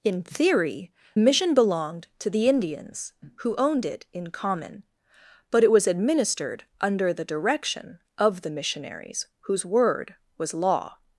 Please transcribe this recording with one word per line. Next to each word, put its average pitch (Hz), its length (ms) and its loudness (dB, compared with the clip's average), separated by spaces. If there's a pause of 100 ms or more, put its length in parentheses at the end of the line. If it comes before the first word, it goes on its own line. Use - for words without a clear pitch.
In 185 200 -2
theory 180 680 0 (280)
mission 285 340 4
belonged 170 540 2 (100)
to - 140 -6
the 220 180 2
Indians, 202 640 -2 (280)
who 233 160 -2
owned 269 280 0
it - 280 -8
in 175 180 -10
common, 196 520 -6 (680)
but 233 120 6
it 220 60 6
was 214 180 6
administered 196 760 0 (180)
under 190 320 0
the 165 120 -6
direction 170 760 -4 (180)
of 208 240 2
the 160 100 -6
missionaries, - 760 -8 (140)
whose 190 240 0
word 208 500 0 (240)
was 160 160 -4
law. 160 420 0 (220)